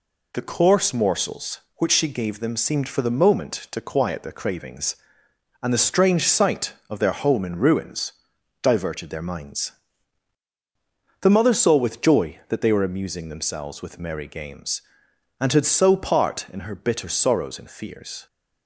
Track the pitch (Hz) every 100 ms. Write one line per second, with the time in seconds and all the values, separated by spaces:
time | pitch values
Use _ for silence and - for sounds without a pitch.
0 | _ _ _ - - - 175 196 - 123
1 | 101 87 - - - - _ _ 160 -
2 | 156 131 110 104 113 117 - 147 131 -
3 | 120 123 185 139 73 - - - - 139
4 | 113 76 71 - 107 87 67 64 - -
5 | _ _ _ _ _ _ 123 120 - -
6 | 185 175 - - 196 110 - - _ 104
7 | 101 - 143 120 92 85 131 131 - -
8 | - _ _ _ _ _ 131 113 87 76
9 | 80 80 87 85 71 - - _ _ _
10 | _ _ _ _ _ _ _ _ _ _
11 | _ _ 190 208 240 220 180 147 120 -
12 | 165 135 80 - _ 110 113 104 95 95
13 | 95 87 82 78 - 80 73 - 87 -
14 | 85 78 73 80 73 67 - - _ _
15 | _ _ _ _ 131 151 143 - 190 190
16 | - 160 95 - - 95 90 95 - 113
17 | - - 131 107 69 - 58 - 104 -
18 | - - - _ _ _